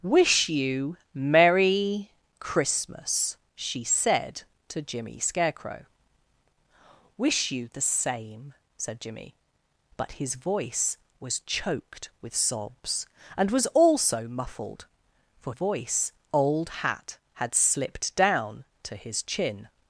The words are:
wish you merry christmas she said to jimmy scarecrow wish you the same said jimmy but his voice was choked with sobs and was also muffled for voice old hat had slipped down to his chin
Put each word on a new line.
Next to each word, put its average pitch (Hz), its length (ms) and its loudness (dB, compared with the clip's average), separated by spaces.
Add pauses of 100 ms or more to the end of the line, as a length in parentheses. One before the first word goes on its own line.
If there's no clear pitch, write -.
wish 302 460 4
you 139 480 0 (160)
merry 190 1000 6 (260)
christmas - 960 -2 (180)
she - 300 -8
said - 600 0 (260)
to 160 120 -6
jimmy 117 380 -8
scarecrow - 680 -4 (1300)
wish - 340 0
you 123 220 -6
the 135 80 -8
same 120 720 -4 (240)
said 113 240 -8
jimmy - 340 -12 (600)
but - 160 -6
his 135 220 -6
voice 139 600 -4 (220)
was 127 220 -6
choked - 720 -6 (100)
with 117 120 -12
sobs - 760 -4 (260)
and 196 160 2
was 247 160 2
also 302 640 4
muffled 120 580 -8 (500)
for - 160 -8
voice 156 600 -4 (200)
old 151 500 2
hat - 340 -4 (180)
had 120 200 -6
slipped - 600 0
down 131 480 0 (180)
to 107 140 -12
his - 260 -8
chin 107 460 -4 (220)